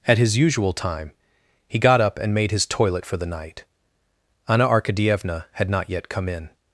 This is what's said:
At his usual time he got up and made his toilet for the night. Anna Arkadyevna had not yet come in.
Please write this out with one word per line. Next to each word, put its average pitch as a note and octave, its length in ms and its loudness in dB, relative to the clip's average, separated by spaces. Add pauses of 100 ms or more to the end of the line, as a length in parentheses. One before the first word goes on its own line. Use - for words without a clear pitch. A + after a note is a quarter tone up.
At A#2 100 6
his A2 180 2
usual A#2+ 380 2
time D#2 380 -8 (560)
he A#2 120 -6
got B2+ 220 6
up G#2 160 0
and G#2 160 -2
made G#2+ 180 0
his G#2 140 -2
toilet F2+ 400 0
for - 120 -6
the E2+ 100 -6
night. D#2+ 380 -10 (840)
Anna A2+ 180 4
Arkadyevna G#2 840 0
had F#2+ 180 -4
not F#2+ 180 -2
yet F2+ 200 -6
come F#2 200 -6
in. E2 220 -8 (240)